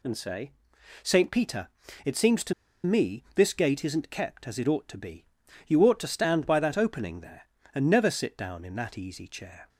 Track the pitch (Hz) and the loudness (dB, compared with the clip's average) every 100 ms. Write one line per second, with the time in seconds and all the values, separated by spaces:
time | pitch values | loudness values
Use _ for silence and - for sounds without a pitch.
0 | 131 110 101 92 139 _ _ _ - - | -6 -6 -6 -8 -10 _ _ _ -20 -12
1 | - 185 180 240 220 - 87 _ - - | 2 4 4 0 -2 -6 -10 _ -20 -6
2 | - - 220 233 - 190 _ _ 175 220 | -6 2 2 2 -2 -6 _ _ 0 2
3 | 107 107 _ - 196 - 156 143 156 156 | 0 -4 _ 2 2 2 0 0 -2 -4
4 | - - 180 - - 110 123 156 - 98 | -6 -8 -8 -8 -10 -4 0 -2 -4 -14
5 | 95 82 _ _ _ - - 156 220 233 | -14 -14 _ _ _ -20 0 6 6 6
6 | 151 - 165 165 135 156 156 185 226 - | -4 -2 2 2 2 2 2 0 -2 -2
7 | 95 85 - - - _ _ 139 139 220 | -8 -8 -14 -20 -20 _ _ 0 4 4
8 | 208 - - - 95 87 90 101 113 - | 4 -2 -6 -6 -10 -10 -10 -8 -8 -8
9 | 92 90 95 - 92 90 - | -12 -12 -16 -16 -16 -20 -20